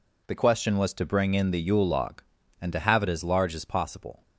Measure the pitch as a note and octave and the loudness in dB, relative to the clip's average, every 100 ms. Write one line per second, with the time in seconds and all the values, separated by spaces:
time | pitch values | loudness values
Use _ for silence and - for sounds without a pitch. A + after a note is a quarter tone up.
0 | _ _ - G2 A#2+ A2+ - G2+ G2 - | _ _ -10 2 2 2 0 0 0 -2
1 | F2 G2+ G2 G2 F#2+ F2+ E2 G#2 F#2+ C#2 | -2 0 2 0 0 0 2 2 2 0
2 | A#1+ - _ _ _ _ F2 E2+ G#2+ A2 | -2 -10 _ _ _ _ -6 -2 2 2
3 | G2 E2 E2+ F#2 F#2 D#2+ - F#2 E2 - | 0 -4 0 0 0 -4 -4 -4 -4 -8
4 | - - _ | -18 -20 _